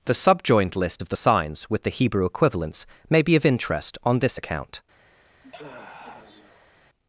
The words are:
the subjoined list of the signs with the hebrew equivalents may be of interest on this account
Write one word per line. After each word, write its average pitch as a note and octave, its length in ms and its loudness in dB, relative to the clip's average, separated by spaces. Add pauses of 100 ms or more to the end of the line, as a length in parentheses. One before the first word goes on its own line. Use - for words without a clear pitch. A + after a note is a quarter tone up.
the B2+ 100 0
subjoined A#2 600 2
list F2+ 280 -2
of F#2+ 80 -10
the G2 80 -2
signs F2+ 560 0
with G#2+ 140 -2
the G#2 60 0
hebrew G2 360 0
equivalents F2+ 600 -2 (220)
may D#3+ 140 2
be E3 120 2
of D#3 120 2
interest A2 580 0
on A#2+ 160 2
this B2+ 180 0
account - 460 -8 (2250)